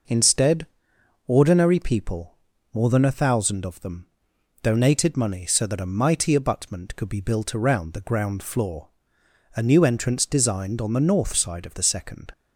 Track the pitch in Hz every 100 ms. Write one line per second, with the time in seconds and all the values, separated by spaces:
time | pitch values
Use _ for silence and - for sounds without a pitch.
0 | _ 117 117 - 139 165 156 _ _ _
1 | _ _ - 127 143 175 175 180 - 113
2 | - 87 85 _ _ _ _ 113 120 131
3 | 135 - 139 120 101 98 92 - 95 87
4 | 90 _ _ _ _ _ 113 110 127 151
5 | 170 131 113 90 87 - 107 98 92 98
6 | 139 165 - 143 135 - - 92 90 -
7 | 98 104 92 110 110 113 123 117 82 98
8 | - 113 104 98 - 123 101 78 - _
9 | _ _ _ _ _ - 117 156 151 117
10 | - 123 - 143 123 95 95 113 110 120
11 | 156 196 - - - 85 85 - 92 98
12 | - - 90 - _